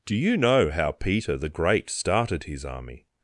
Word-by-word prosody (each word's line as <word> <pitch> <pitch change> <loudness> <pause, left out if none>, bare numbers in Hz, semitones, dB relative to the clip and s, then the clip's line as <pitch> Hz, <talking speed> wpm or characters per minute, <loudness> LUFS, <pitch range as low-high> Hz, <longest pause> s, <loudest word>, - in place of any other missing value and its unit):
Do 105 - -2
you 210 - +2
know 130 - +4
how 80 +2 -1
Peter 105 +4 -2
the 80 - -6
Great 75 - 0
started 110 -8 -1
his 70 -1 -11
army? 65 -3 -13
85 Hz, 185 wpm, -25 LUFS, 75-115 Hz, -, know